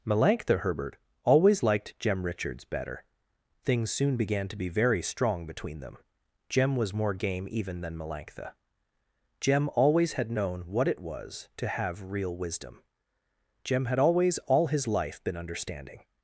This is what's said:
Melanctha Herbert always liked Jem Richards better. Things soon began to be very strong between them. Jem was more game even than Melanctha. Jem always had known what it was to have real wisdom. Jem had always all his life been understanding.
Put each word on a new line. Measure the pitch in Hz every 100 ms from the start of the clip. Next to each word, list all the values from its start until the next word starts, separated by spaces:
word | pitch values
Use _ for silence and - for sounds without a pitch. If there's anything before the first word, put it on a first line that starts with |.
Melanctha | 110 104 143 233 - 92
Herbert | 95 76 69 - _ _
always | - 147 190 208
liked | 113 107 - -
Jem | 110 95
Richards | 90 - 73 62
better. | - 71 64 64 _ _ _ _ _ _
Things | - 120 113
soon | - 143 123
began | 104 101 98
to |
be | 101 92
very | 87 123 98
strong | - - 120 90
between | 80 - 87 76
them. | 64 - _ _ _ _ _
Jem | 127 135
was | 131 104
more | 107 107
game | 92 101 92 92
even | 110 95 90
than | 82
Melanctha. | 82 78 76 73 - - - _ _ _ _ _ _ _ _
Jem | - 139 147
always | - 139 165 170
had | - 113
known | 117 98 90
what | 85 104 139
it | -
was | 87 67 52 - - -
to | 110
have | - 98 87 95
real | 98 92
wisdom. | 87 87 - 64 57 _ _ _ _ _ _ _ _ -
Jem | 131 123
had | 127
always | 147 175 180 170
all | - 135 123
his | 147 123
life | 101 76 - 104
been | 87
understanding. | 85 85 - 78 67 - _ _